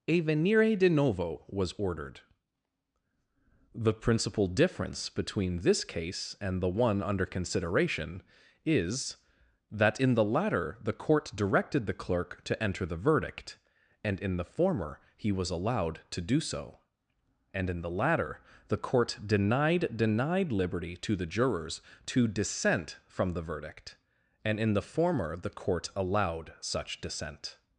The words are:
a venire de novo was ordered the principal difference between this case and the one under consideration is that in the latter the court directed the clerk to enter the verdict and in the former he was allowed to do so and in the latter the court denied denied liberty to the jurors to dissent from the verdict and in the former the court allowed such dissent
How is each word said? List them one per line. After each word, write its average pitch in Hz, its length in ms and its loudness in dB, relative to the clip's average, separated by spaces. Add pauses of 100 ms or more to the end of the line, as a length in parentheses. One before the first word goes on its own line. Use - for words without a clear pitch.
a 165 120 2
venire 190 560 4
de 185 140 6
novo 101 580 2
was 95 260 0
ordered 80 480 -4 (1500)
the 113 200 2
principal 110 540 2
difference 92 640 0
between 90 500 -2
this 151 240 2
case - 580 -8
and 92 180 -2
the 92 160 0
one 104 280 2
under 95 240 0
consideration 90 960 -2 (420)
is 127 520 -2 (520)
that 107 320 2
in 131 140 4
the 110 100 6
latter 113 560 0
the 107 160 -4
court - 380 2
directed 107 500 0
the 95 120 -4
clerk - 480 -4
to - 180 -2
enter 95 220 -2
the 82 160 -6
verdict 127 560 -2 (440)
and 98 200 -2
in 92 160 0
the 87 120 -4
former 123 520 0 (160)
he 101 160 0
was 92 160 0
allowed 90 500 -2 (120)
to 92 100 -6
do 113 180 2
so 71 400 -8 (720)
and 92 160 -2
in 87 120 -4
the 87 140 -4
latter 98 440 0 (300)
the 101 80 2
court - 480 0
denied 117 720 2
denied 139 560 2
liberty 87 420 -2
to - 220 -2
the 87 120 -4
jurors 92 520 0 (240)
to 123 200 2
dissent 107 760 -2 (100)
from 92 220 -2
the 82 140 -4
verdict 76 520 -10 (480)
and 107 160 0
in 110 100 4
the 101 160 2
former 135 480 0
the 90 200 -8
court - 380 -2
allowed 90 680 -2
such - 400 -6
dissent - 580 -10 (180)